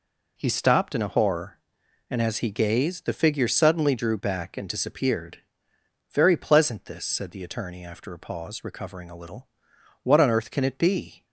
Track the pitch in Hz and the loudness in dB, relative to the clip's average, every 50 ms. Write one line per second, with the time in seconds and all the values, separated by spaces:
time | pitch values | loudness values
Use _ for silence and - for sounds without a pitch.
0 | _ _ _ _ _ _ _ _ - 127 - - - 131 123 165 202 - - 123 | _ _ _ _ _ _ _ _ -4 -4 -4 2 2 4 4 4 2 -2 -2 -2
1 | 107 101 - 131 110 101 87 82 90 104 _ _ _ _ _ _ _ _ _ _ | -2 0 2 2 2 2 0 -2 -6 -10 _ _ _ _ _ _ _ _ _ _
2 | _ _ 123 117 117 113 107 - - 110 101 - 110 104 110 123 139 170 180 - | _ _ -2 -2 0 -2 -2 -2 -4 -2 0 0 0 2 2 2 0 0 -4 -4
3 | _ - - - - 156 143 143 123 113 - - 156 156 165 170 151 147 131 - | _ -4 -2 2 2 2 4 2 0 0 2 4 4 4 4 4 2 0 0 2
4 | 120 113 113 101 - 101 95 92 87 - - - 104 - - 104 - 107 _ - | 0 -2 -2 0 -2 -2 -2 -2 -6 -8 -8 -10 -8 -8 -8 -8 -8 -8 _ -2
5 | 131 131 117 82 82 82 - - _ _ _ _ _ _ _ _ _ _ _ _ | 0 0 0 -2 -4 -12 -18 -20 _ _ _ _ _ _ _ _ _ _ _ _
6 | _ _ _ 143 156 185 175 139 - - 151 156 156 - 117 101 _ - 76 85 | _ _ _ 4 4 4 4 2 4 6 6 6 6 4 -4 -8 _ -12 -12 -10
7 | - - - - 101 87 - 98 90 87 - 123 101 90 90 90 90 87 85 - | -8 -8 -6 -6 -8 -8 -8 -10 -10 -8 -6 -6 -6 -6 -8 -10 -12 -12 -14 -12
8 | - 101 90 85 - - 98 85 82 90 110 - - 104 - - 104 87 95 90 | -12 -12 -12 -12 -10 -8 -8 -8 -8 -8 -10 -10 -10 -10 -8 -8 -10 -10 -8 -12
9 | 87 85 85 85 85 85 92 117 - _ _ _ _ _ _ _ _ _ _ _ | -12 -12 -12 -12 -12 -12 -12 -14 -16 _ _ _ _ _ _ _ _ _ _ _
10 | _ 123 139 156 147 123 113 110 - - - 135 131 135 - _ 160 180 202 156 | _ 4 6 6 6 6 4 2 0 0 -2 -2 -2 -2 0 _ 0 2 2 0
11 | 85 80 - - _ _ | -4 -8 -18 -20 _ _